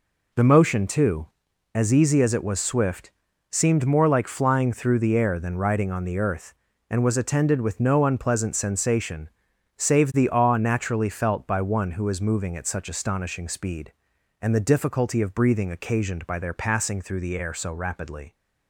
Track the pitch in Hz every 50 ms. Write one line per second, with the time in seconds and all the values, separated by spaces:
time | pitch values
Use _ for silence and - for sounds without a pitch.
0 | _ _ _ _ _ _ _ - 120 127 139 160 165 - - 107 98 92 - 151
1 | 147 113 85 78 78 _ _ _ _ _ _ _ _ _ _ 113 113 107 123 143
2 | 160 143 147 143 127 113 117 104 - 101 101 - - - - 123 107 92 90 -
3 | - - _ _ _ _ _ _ _ _ - - - 160 160 156 123 135 143 151
4 | 160 156 143 127 117 - - - 135 131 131 131 131 123 117 - - 123 123 117
5 | 113 110 110 117 117 104 90 85 85 87 87 90 98 101 104 104 101 95 92 92
6 | 90 90 90 95 107 104 85 80 - - _ _ _ _ _ _ _ _ 110 120
7 | 120 123 117 131 117 - 147 147 151 147 151 131 113 110 - - 120 127 139 147
8 | 143 139 135 120 - 123 120 110 110 107 - - - 101 101 - - 123 117 117
9 | - - 90 78 78 - _ _ _ _ _ _ _ _ _ - - - 147 147
10 | 151 135 - 139 127 - - 120 120 120 120 117 110 117 117 120 - - 120 110
11 | 110 101 - - 120 110 104 - - - 101 95 95 98 107 110 101 90 82 101
12 | 107 101 98 87 104 107 110 107 98 90 85 82 - - - 98 - - 80 -
13 | - 107 98 95 92 87 - - 85 80 - - - 95 85 78 76 - _ _
14 | _ _ _ _ _ _ _ _ - 113 113 110 101 - 147 143 - 143 - 131
15 | 123 113 - 113 107 95 - - 120 123 120 104 101 90 85 - - - 117 110
16 | 104 95 92 85 82 - 90 87 90 87 85 - - 113 110 110 - - 104 95
17 | - - 98 92 87 87 90 87 87 82 80 - - 87 82 85 87 90 90 -
18 | 82 76 76 73 71 69 _ _ _ _ _ _ _